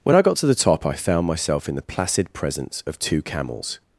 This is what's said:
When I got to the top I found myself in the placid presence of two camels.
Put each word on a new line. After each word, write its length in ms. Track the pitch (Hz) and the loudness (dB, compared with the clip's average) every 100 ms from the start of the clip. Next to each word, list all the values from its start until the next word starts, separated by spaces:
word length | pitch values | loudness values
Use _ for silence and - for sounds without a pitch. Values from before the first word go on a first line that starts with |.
When 120 | 143 | 6
I 80 | 175 | 6
got 160 | 190 180 | 6 2
to 80 | 147 | 2
the 100 | 127 | 4
top 300 | - 80 71 | 4 2 0
I 80 | |
found 340 | 78 - 85 87 | -2 0 0 0
myself 400 | 80 - 73 - | -2 -2 -2 -2
in 80 | 69 | -6
the 60 | |
placid 500 | - - 92 - 92 | -6 -4 -2 -2 -2
presence 500 | - 76 71 65 - - | -4 -6 -4 -8 -8 -10
of 120 | - | -8
two 240 | - 80 | -2 -2
camels. 580 | - 80 64 57 - - _ | -2 -6 -6 -8 -10 -12 _